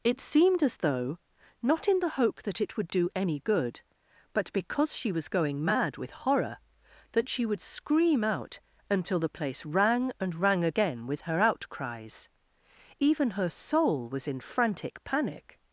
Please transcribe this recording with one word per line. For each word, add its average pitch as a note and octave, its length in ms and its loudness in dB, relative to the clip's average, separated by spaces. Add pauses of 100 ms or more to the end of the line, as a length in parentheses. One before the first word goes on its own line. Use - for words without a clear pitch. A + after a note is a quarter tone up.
It A#3+ 160 2
seemed F4 440 4
as C4 140 2
though, C3 420 0 (420)
not D4 260 2
in F#4+ 120 4
the F4 180 -2
hope A#3+ 240 0
that - 180 -6
it - 160 -2
would G3+ 120 -2
do F3 280 0
any F3+ 240 -2
good, D3 420 -2 (520)
but - 180 -2
because - 440 -2
she - 160 -4
was E3 180 -2
going D3 340 0
mad F#3+ 340 0
with - 280 -10
horror, G#3 320 0 (540)
that A#3+ 180 0
she - 160 -2
would G#3+ 160 -2
scream D#4 640 2
out G#3 360 -4 (300)
until F#3 300 2
the D#3+ 160 -2
place C#3 280 -4
rang G#3+ 560 2
and F3+ 140 -2
rang F3+ 300 2
again D#3+ 420 0
with C#3 160 -4
her E3 180 -2
outcries. A#2+ 880 -4 (720)
Even C#4+ 300 4
her F#3 180 0
soul E3+ 600 0
was C3+ 200 -4
in C3 100 -4
frantic - 640 -2
panic. B3 560 -4 (140)